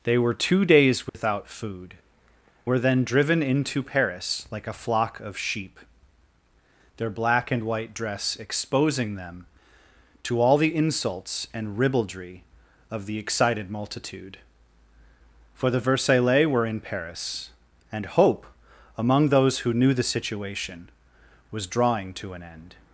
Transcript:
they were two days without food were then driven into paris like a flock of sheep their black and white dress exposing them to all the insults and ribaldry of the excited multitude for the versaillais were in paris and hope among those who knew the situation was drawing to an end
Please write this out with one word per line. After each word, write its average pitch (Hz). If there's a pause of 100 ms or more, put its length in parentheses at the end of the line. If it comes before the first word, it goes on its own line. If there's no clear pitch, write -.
they 120
were 120
two 185
days 143
without 104
food 92 (720)
were 127
then 127
driven 147
into 135
paris 101
like 110
a 110
flock 113
of 104
sheep - (1160)
their 113
black 117
and 120
white 113
dress 104
exposing 127
them 87 (800)
to 117
all 127
the 160
insults 139
and 107
ribaldry 92 (460)
of 107
the 107
excited 107
multitude 98 (1160)
for -
the 123
versaillais 127
were 127
in 110
paris - (420)
and 107
hope - (500)
among 131
those 135
who 117
knew 127
the 123
situation 101 (640)
was 107
drawing 107
to 98
an 87
end 82 (160)